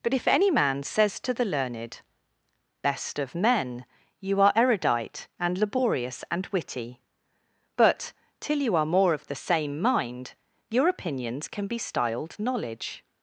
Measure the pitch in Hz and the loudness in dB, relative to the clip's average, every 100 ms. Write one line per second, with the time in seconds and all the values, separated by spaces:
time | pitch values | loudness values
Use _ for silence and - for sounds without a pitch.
0 | 233 262 - 294 392 254 143 135 - - | 0 0 2 4 4 4 2 0 -2 2
1 | 208 - - 240 226 151 127 113 117 - | 2 0 -4 -2 0 0 -2 -4 -8 -12
2 | _ _ _ _ _ _ _ _ 143 135 | _ _ _ _ _ _ _ _ -2 -2
3 | - - 135 170 208 233 127 123 - _ | -6 -4 -4 0 2 2 -2 -6 -12 _
4 | _ _ 190 196 196 214 254 214 143 120 | _ _ -2 4 4 6 4 4 2 0
5 | 110 - - _ 175 180 208 254 247 143 | -2 -12 -18 _ -2 0 0 2 2 0
6 | 123 - - 175 190 185 - 131 117 123 | -2 -8 -6 -6 -2 -2 -2 -8 -8 -12
7 | _ _ _ _ _ _ _ - 220 - | _ _ _ _ _ _ _ 4 4 4
8 | - _ _ _ - 294 269 175 151 180 | -8 _ _ _ -2 0 2 2 4 4
9 | 190 151 - 135 - 165 147 147 214 233 | 4 2 -4 -8 0 0 0 0 0 0
10 | 120 123 127 - _ _ _ 233 311 349 | -2 -8 -12 -16 _ _ _ 0 0 0
11 | 175 135 120 127 - - 202 233 - 147 | -4 -4 -4 -6 -6 -6 -6 -6 -4 -2
12 | 120 117 160 - 226 254 123 113 - - | 0 -2 -6 -6 -4 -2 -6 -8 -10 -12
13 | _ _ | _ _